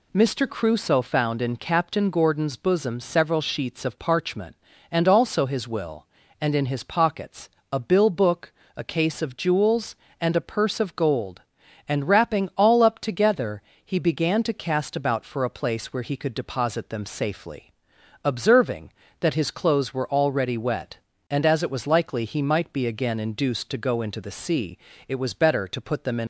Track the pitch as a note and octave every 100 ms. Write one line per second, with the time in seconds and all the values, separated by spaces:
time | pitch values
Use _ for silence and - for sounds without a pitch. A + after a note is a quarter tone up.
0 | _ F#3 A3+ - C#4 - A3+ A3+ - C3+
1 | - C#3 A#2 A2+ A#2+ A#2+ - E3+ F3 G#3
2 | G3+ E3+ D#3+ D3 D3+ B2+ F#3 F3+ C3 A#2+
3 | - E3 D#3 D#3+ D3 - B2+ - B2+ -
4 | - E3 - A2 E2 - _ - _ E3+
5 | E3+ G3+ B3 - C3+ C3+ A#2 A2 E2+ D#2
6 | _ _ _ _ D3+ C#3+ C3 C3+ - -
7 | D#3+ - - - - _ _ C3+ A#2 F#3
8 | G#3+ E3+ F#3 F3 - _ _ - - D#3+
9 | D#3+ - C#3+ B2 F3+ F3+ G#3+ A#3 - -
10 | _ _ E3+ E3+ - - G#3 - G3 -
11 | D#3+ C3+ G2 F2+ _ _ _ - - D3
12 | C#3 G3+ A#3 G#3 F#3+ - G#3+ A#3+ A3+ A3
13 | - E3+ G#3 E3+ A2 G#2 _ _ _ F3+
14 | D#3+ C#3 E3 G#3+ A3+ G#3 E3+ D3+ - D3
15 | C3 A2+ - C#3+ B2 - C3 A2+ - C3
16 | A#2 C#3 C#3 A#2 - C3 A#2+ A2+ - A2
17 | G2+ - A2 F#2+ E2+ D2 _ _ _ _
18 | _ _ C#3+ B2 F#3 B3 E3+ F2 E2 _
19 | _ _ E3 D#3+ D3 - F3 C#3+ C3 C3
20 | B2+ C#3 C#3+ C3+ B2 A#2 A#2+ G#2 D2+ -
21 | _ _ _ C#3+ D#3 D#3 E3+ C3 C#3+ E3
22 | E3 B2 A2 D3+ C#3 D#3 E3 C#3+ A#2+ A2
23 | B2 A2+ A2 G#2+ C#3 A2+ - B2 C3 A#2+
24 | G#2+ G#2+ G2 - - D#3+ F#2 - - -
25 | - C3 B2+ - D#3+ B2 F#2+ - - D3
26 | B2+ A#2+